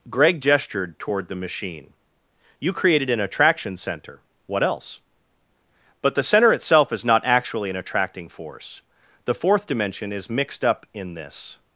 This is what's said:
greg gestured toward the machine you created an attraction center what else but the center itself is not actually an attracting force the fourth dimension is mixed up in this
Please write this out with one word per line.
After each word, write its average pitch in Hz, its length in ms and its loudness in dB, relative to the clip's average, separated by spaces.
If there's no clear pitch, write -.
greg 147 320 4
gestured 127 600 0
toward 98 300 -4
the 95 60 -6
machine 90 580 -8
you 170 140 -2
created 151 380 2
an 113 100 0
attraction 104 560 2
center 76 460 -10
what 98 180 -2
else - 380 -4
but 139 140 0
the 139 80 0
center 220 300 6
itself 151 400 4
is 110 120 -8
not 117 200 4
actually 120 460 0
an 92 60 -6
attracting 92 520 -4
force - 540 -16
the 123 100 -2
fourth 196 320 0
dimension 104 460 -4
is 98 160 -8
mixed 131 340 -4
up 120 300 0
in 92 220 -10
this - 440 -14